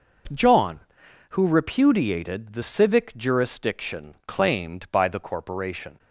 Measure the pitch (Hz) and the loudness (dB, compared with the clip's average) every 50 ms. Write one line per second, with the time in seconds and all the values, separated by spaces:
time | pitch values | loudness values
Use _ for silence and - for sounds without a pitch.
0 | _ _ _ _ _ - 143 - - 247 247 170 104 87 82 - _ _ _ _ | _ _ _ _ _ -12 -4 2 6 6 6 6 4 0 -6 -12 _ _ _ _
1 | - - - _ _ _ - 190 190 175 160 160 156 - - - 269 285 262 208 | -20 -20 -20 _ _ _ -2 0 2 4 4 2 2 0 0 4 4 4 4 4
2 | 135 104 90 85 80 82 90 107 113 107 104 117 120 - - - 208 208 208 233 | 0 0 -2 -2 -4 -6 -8 -8 -8 -10 -10 -8 -8 -6 2 2 2 4 4 2
3 | 226 - - 113 110 131 127 127 123 120 - - - 113 - - - - 95 82 | 0 0 -16 -6 -2 0 2 2 0 -2 -4 -4 -4 -4 -4 -4 -10 -10 -10 -10
4 | 73 76 - _ _ - - - 98 190 139 98 87 82 85 92 - - - 98 | -12 -16 -20 _ _ -10 -2 0 0 2 0 -2 -6 -8 -12 -14 -12 -2 0 2
5 | 92 92 87 - - - 92 85 - - 92 95 95 95 90 - - - 71 _ | 2 2 -2 -6 -8 -8 -10 -8 -8 -8 -8 -6 -6 -6 -8 -10 -14 -18 -20 _
6 | _ _ | _ _